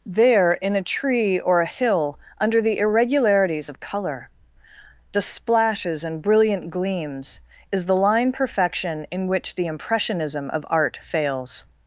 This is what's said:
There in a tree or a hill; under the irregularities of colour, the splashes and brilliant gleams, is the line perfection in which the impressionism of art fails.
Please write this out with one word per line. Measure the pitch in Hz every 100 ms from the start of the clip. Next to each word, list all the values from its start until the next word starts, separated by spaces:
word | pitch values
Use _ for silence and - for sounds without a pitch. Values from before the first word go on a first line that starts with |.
There | - 180 247 226 175
in | 175 196
a | 202
tree | 185 - 277 247 208 185
or | 180 175
a | 165
hill; | - 247 185 147 - - _
under | 220 226
the | 220 214
irregularities | 214 214 240 285 226 202 190 156 147
of | 139
colour, | - 202 185 131 - _ _ _ _ - - - _
the | 202
splashes | - - - 226 226 208 175 156
and | 160 160
brilliant | 175 214 220 196 170
gleams, | 180 185 185 151 135 135 - - - _
is | 196 175
the | 185
line | 196 220 254
perfection | 254 269 - 175 - 180 156 151
in | 180 185
which | 190 - -
the | 170
impressionism | 156 - 220 - 185 151 147 139
of | 156 147
art | 165 147 -
fails. | - 165 147 131 123 - - _